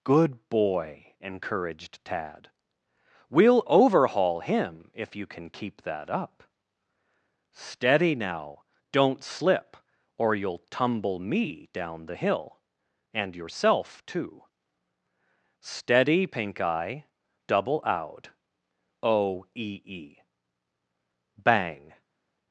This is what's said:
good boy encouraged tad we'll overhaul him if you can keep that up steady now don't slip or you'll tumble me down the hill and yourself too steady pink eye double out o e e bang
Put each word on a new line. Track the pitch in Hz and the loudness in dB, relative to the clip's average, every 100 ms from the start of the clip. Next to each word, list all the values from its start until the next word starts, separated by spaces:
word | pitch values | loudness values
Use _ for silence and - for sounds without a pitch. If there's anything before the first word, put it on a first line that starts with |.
good | - 147 165 127 _ | 4 4 4 -2 _
boy | 113 104 90 80 71 - _ | 2 2 0 -4 -12 -20 _
encouraged | 95 95 - 104 87 80 - - | -14 -12 -6 -4 -4 -8 -16 -20
tad | - 90 78 80 - _ _ _ _ _ _ _ _ | -8 -8 -8 -16 -20 _ _ _ _ _ _ _ _
we'll | 135 226 247 - | 4 6 4 6
overhaul | 160 254 180 127 104 90 85 | 6 8 6 4 4 0 0
him | 143 226 110 80 87 | -2 -2 -2 -8 -18
if | - 104 | -12 -10
you | 101 95 | -8 -10
can | - 85 | -12 -14
keep | - 104 - | -10 -12 -10
that | 90 78 76 | -8 -8 -4
up | 156 175 _ _ _ _ _ _ _ _ _ _ _ _ | -6 -6 _ _ _ _ _ _ _ _ _ _ _ _
steady | - - - 123 147 175 | -20 -18 0 4 4 4
now | 135 98 82 73 73 _ _ _ | 0 -2 -6 -10 -16 _ _ _
don't | 139 135 127 | 2 2 0
slip | - - 165 165 _ - _ _ _ - | -10 -2 2 0 _ -20 _ _ _ -2
or | 113 | 0
you'll | 104 98 87 _ | 0 -2 -6 _
tumble | - 139 117 101 92 | -2 0 0 -2 -4
me | 92 190 202 78 73 | -4 -4 -4 -8 -12
down | 92 85 82 | -8 -8 -10
the | 80 | -12
hill | 87 190 123 78 _ _ _ _ _ _ | -4 -2 -2 -4 _ _ _ _ _ _
and | 110 98 | -6 -6
yourself | 87 82 - 214 147 - - | -8 -12 0 2 2 -2 -18
too | - 180 92 78 _ _ _ _ _ _ _ _ _ _ _ _ | -8 -8 -8 -12 _ _ _ _ _ _ _ _ _ _ _ _
steady | - - - 120 131 170 185 | -16 -12 2 4 6 2 0
pink | - 101 - | -4 -6 -4
eye | 90 82 87 139 _ _ _ _ - | -2 -2 -4 -10 _ _ _ _ 0
double | 101 101 151 | 0 0 -2
out | - 90 78 - - _ _ _ _ _ _ _ | -2 -2 -4 -14 -20 _ _ _ _ _ _ _
o | 117 107 101 92 - | 0 2 0 -4 -12
e | 120 107 101 | -10 -10 -10
e | - 92 73 _ _ _ _ _ _ _ _ _ _ _ _ - | -12 -14 -14 _ _ _ _ _ _ _ _ _ _ _ _ -2
bang | 110 110 87 71 76 - _ _ _ _ _ | 2 2 0 -10 -20 -20 _ _ _ _ _